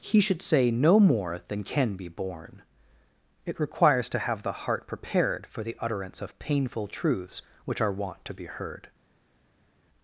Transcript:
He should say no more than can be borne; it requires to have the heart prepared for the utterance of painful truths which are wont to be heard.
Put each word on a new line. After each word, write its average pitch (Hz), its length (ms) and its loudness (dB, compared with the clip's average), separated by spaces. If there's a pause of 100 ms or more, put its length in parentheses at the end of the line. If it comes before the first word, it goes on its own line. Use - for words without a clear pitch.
He - 160 4
should 190 220 2
say 127 300 4
no 151 280 6
more 101 480 4
than 104 160 -4
can 117 320 0
be 90 120 -10
borne; 90 560 -8 (840)
it - 140 -6
requires 143 500 2
to 120 100 -2
have 107 240 -4
the 101 80 -4
heart - 360 -4
prepared 107 600 -2
for - 160 -8
the 113 160 -6
utterance 101 420 -4
of - 180 -10
painful 131 480 -2
truths 101 540 -2 (240)
which 123 140 -4
are 104 120 2
wont 98 320 -6
to 98 100 -8
be 92 120 -10
heard. 82 420 -10 (1160)